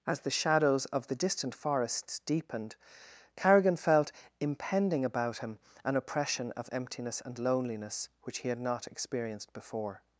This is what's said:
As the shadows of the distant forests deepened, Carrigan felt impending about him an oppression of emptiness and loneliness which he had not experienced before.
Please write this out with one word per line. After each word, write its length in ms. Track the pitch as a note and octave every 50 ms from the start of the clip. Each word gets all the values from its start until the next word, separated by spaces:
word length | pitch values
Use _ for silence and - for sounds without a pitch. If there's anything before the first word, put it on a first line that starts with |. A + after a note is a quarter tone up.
| _
As 140 | - D#3 C#3+
the 100 | - C#3+
shadows 540 | - - - E3 D#3 D#3 D#3 C#3+ C3+ C3+ -
of 220 | - - C3+ A#2+
the 80 | - C3
distant 380 | C3 F#3 F#3 - - - B2+
forests 720 | - - - D3+ C#3+ C3 A#2+ A2+ - - - - - -
deepened, 560 | _ - D3+ E3 - - - A2+ A2 A2 - _ _ - - - - - - - - _ _
Carrigan 400 | - - F#3+ G3 G3+ F#3 F#3+ F3
felt 380 | - - E3+ D#3 D3+ D3 - - - - - _ _
impending 640 | D3 D3 C#3+ - - - F#3+ G3 G3+ F#3+ E3 C#3 C3
about 360 | B2 - B2 A#2+ A#2+ A2+ -
him 200 | - A2+ A2 - _ - - - _
an 140 | C3 C3+
oppression 560 | C3+ - - - D3+ D3 - - - B2 A#2+ -
of 160 | - A#2+ -
emptiness 520 | - B2+ B2 B2 - - A#2+ A#2+ A2+ -
and 160 | - B2 B2 A#2+
loneliness 720 | A#2+ B2+ C3 C3 B2+ A#2+ A2+ G#2+ G#2 G#2 - - - - _ _
which 160 | - B2+ - -
he 120 | - B2+
had 100 | A#2+ A#2+
not 260 | B2 B2 B2 A#2 -
experienced 680 | - - - - - C3+ A#2+ A#2 A2+ G#2+ G#2+ - _ _
before. 480 | A2 - - - A2+ G#2+ G#2 F#2+ - _ _ _